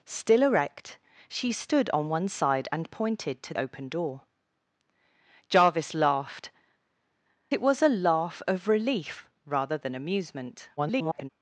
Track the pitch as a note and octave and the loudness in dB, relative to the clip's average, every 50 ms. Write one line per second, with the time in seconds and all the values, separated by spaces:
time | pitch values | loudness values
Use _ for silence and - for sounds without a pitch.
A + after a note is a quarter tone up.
0 | _ - - - - - A3+ A#3+ C4+ C#4 A#3+ D#3+ C#3+ - _ - _ - - _ | _ -14 -14 -6 4 4 6 6 6 4 4 2 2 0 _ -14 _ -20 -20 _
1 | _ _ _ - - _ - - - B3 A3 - - - D4+ C#4+ A#3+ - - D3+ | _ _ _ -20 -20 _ -8 -4 -4 -4 -4 -4 -2 2 2 2 2 2 0 -2
2 | D3+ D#3 D#3+ D#3+ F#3 G3 - - D#3+ C#3 C3+ C3+ B2+ - - D#3+ D#3+ - - - | 0 0 -2 -2 -2 -4 -2 0 2 2 2 2 0 -4 -4 -4 -6 -8 -6 -4
3 | A3 A3 A3 - - D3+ B2+ _ - - D#3 C#3+ C3+ C3 - - C3+ C3 D3 E3+ | -2 -2 -2 -4 -4 -6 -6 _ -10 -6 -4 -4 -4 -4 -6 -12 -10 -6 -4 -4
4 | E3+ D3 C3 C3+ _ _ _ _ _ _ _ _ _ _ _ _ _ _ _ _ | -4 -4 -6 -8 _ _ _ _ _ _ _ _ _ _ _ _ _ _ _ _
5 | _ _ _ _ _ _ - - _ _ - F#3 F3+ F3 D#3 E3 D3+ - - D#3+ | _ _ _ _ _ _ -20 -20 _ _ 6 6 6 6 4 2 -4 -4 0 2
6 | D#3 C#3+ C#3 C#3 C#3 - - - - - _ _ _ _ _ _ _ _ _ _ | 4 4 4 2 -2 -6 -14 -16 -18 -20 _ _ _ _ _ _ _ _ _ _
7 | _ _ _ _ _ _ _ _ _ _ C#4+ - A#3 C4+ C#4 - D#4 D4+ B3+ F#3+ | _ _ _ _ _ _ _ _ _ _ -4 0 2 2 2 4 4 2 4 4
8 | F3+ F3 D#3+ D#3+ E3 E3+ - - - - F#3+ F#3 - G#3 G#3+ G#3+ A3 C4 C#4 G3 | 4 2 2 2 0 -4 -8 -8 -4 -2 -2 -2 2 2 2 2 2 0 -2 -2
9 | D3 - - - - _ _ _ _ C#3+ C#3+ C#3 C3+ C3+ D#3 C#3+ - C3 B2+ C3 | -4 -8 -14 -14 -18 _ _ _ _ -2 -2 -2 0 -2 -4 -4 -4 -6 -6 -6
10 | C#3 E3 G3 G3+ F3 - - C#3 B2+ B2 - - - - _ D3 D3 D3 A3 C4 | -4 -2 -2 -2 -4 -6 -10 -12 -12 -12 -14 -18 -20 -14 _ -4 -2 0 0 0
11 | E3 D#3+ E3 - C#3 C3+ _ _ | 0 -2 -4 -6 -8 -12 _ _